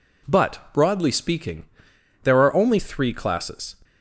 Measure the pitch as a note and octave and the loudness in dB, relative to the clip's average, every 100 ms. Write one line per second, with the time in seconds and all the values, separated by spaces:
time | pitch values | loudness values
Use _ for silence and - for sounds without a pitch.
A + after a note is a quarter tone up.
0 | _ _ - F#3 B2 - - - E3 G3+ | _ _ 0 2 2 -4 -6 0 0 2
1 | D#3 - - E3 - D#2+ - _ _ _ | -2 -2 -4 -4 -6 -12 -16 _ _ _
2 | _ _ - C3 C#3 F3 A#3 G#3 - - | _ _ 2 4 4 4 2 0 -2 -4
3 | B2+ A2+ G#2+ E2+ - - - - _ _ | -4 -4 -4 -4 -8 -14 -16 -18 _ _